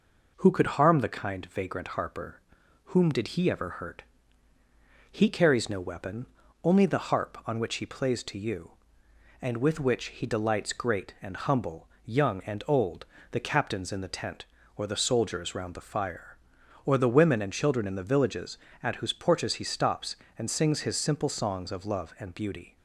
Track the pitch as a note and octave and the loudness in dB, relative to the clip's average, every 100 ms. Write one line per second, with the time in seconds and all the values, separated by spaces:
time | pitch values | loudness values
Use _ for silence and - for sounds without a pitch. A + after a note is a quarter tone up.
0 | _ _ _ _ F#3+ - - - D3+ D#3+ | _ _ _ _ 4 6 0 4 6 6
1 | A2 - G#2 F#2+ - - F#2 F#2 F2 - | 2 -4 -6 -6 -6 -6 -4 -6 -6 -6
2 | E2+ - D#2+ - _ _ _ _ - F3+ | -6 -8 -12 -14 _ _ _ _ 0 4
3 | F3 B2+ G#2 - F3+ G2 F2+ - F2 - | 4 2 -2 0 0 0 -6 -8 -12 -12
4 | - _ _ _ _ _ _ _ _ - | -20 _ _ _ _ _ _ _ _ -20
5 | _ - G#3+ - E3+ B2 - G2 F2+ E2+ | _ 2 2 6 6 6 0 -6 -6 -8
6 | F#2+ A2 C3 _ _ _ E3 G3 F#3+ C3+ | -8 -8 -12 _ _ _ 4 6 6 2
7 | - B2+ - - - A2+ A2+ - G#2+ - | 0 0 0 -8 -6 -4 -4 -4 -8 -2
8 | C3+ A#2+ - G2+ G#2+ F#2 E2 _ _ _ | -2 -2 -4 -6 -6 -6 -10 _ _ _
9 | _ _ - - C3 A#2 C#3 D#3+ C3 A2+ | _ _ -20 -6 -4 2 2 2 2 0
10 | - - A#2 A2 A2 G#2+ - - A#2+ G2+ | -2 -6 -2 0 2 0 -2 -4 0 0
11 | - - G#2 F2+ - C3 F2+ D#2+ - _ | -2 -14 -10 -6 0 2 0 -8 -18 _
12 | - A#2 C#3+ F#2+ G#2+ G#2 - C#3+ F#2+ D#2 | -2 2 2 0 -6 -8 2 2 2 -4
13 | - - - A#2 - D3 - G2+ F2+ G2+ | -18 -20 -6 -6 0 0 0 -4 -4 -6
14 | F#2 - G#2 - - _ _ - G#2 G#2 | -8 -8 -8 -8 -18 _ _ -8 -6 -2
15 | - B2 G#2 F2 F2 G2 F2+ E2+ - G#2+ | 2 2 2 -2 -6 -8 -8 -12 -6 -4
16 | G2 E2+ - - _ _ _ - - C3+ | -4 -6 -16 -20 _ _ _ -8 0 2
17 | B2 B2 E3 A2+ G2+ - D3 B2+ G2+ F#2+ | 6 6 6 4 -2 0 0 0 -2 -6
18 | F#2+ C#3 A#2+ F2+ - - - - B2 - | 0 2 2 0 -10 -16 -20 -8 -6 -4
19 | A2 - - E3 A2 - - - B2+ - | -6 -2 2 2 0 -4 -6 0 0 0
20 | - - - - A2+ - D#3 D3 A#2+ F#2+ | -8 -12 -18 -8 -6 0 2 2 -2 -2
21 | - D3 C#3+ - A2 F#2+ F2 F#2+ G2+ G2+ | -2 0 -2 -2 -2 -4 -6 -8 -4 -4
22 | E2 - G2+ F2 G#2 E2+ F2+ _ | -6 -12 -12 -6 -6 -6 -14 _